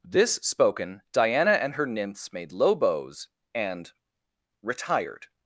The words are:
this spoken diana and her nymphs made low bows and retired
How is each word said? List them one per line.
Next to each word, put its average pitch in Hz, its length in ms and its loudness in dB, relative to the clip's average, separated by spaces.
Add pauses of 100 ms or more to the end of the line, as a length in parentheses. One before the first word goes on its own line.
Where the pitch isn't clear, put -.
this 185 340 2
spoken 98 720 0
diana 127 400 4
and 143 240 0
her 147 100 -2
nymphs 104 480 -6
made 87 180 -10
low 127 220 4
bows 80 560 -2 (240)
and 92 380 -6 (720)
retired 107 640 -4 (180)